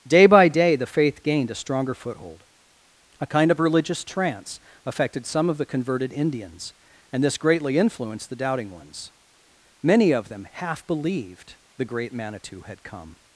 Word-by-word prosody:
Day 170 +7 +9
by 200 -3 +10
day 165 0 +4
the 125 -3 -5
faith 150 -3 +1
gained 145 -6 -1
a - - -9
stronger 130 -2 -4
foothold. 90 -10 -14 0.8
A - - -6
kind 155 +3 +3
of 170 - +1
religious 165 +1 +1
trance 185 -6 -5 0.2
affected 130 -3 -4
some 160 +1 0
of 160 -3 -2
the 145 - -2
converted 130 -1 -4
Indians, 120 - -6 0.4
and 130 - -2
this 140 -1 +1
greatly 155 -2 +1
influenced 125 - -2
the - - -8
doubting 130 -5 -4
ones. 85 -4 -15 0.7
Many 190 +3 +5
of 115 -7 -2
them 100 -3 -14
half 165 -3 -8
believed 155 - -6 0.2
the 130 - -4
Great 120 +1 -7
Manitou 105 -4 -11
had - - -17
come. 80 0 -17
140 Hz, 165 wpm, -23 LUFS, 120-165 Hz, 0.8 s, by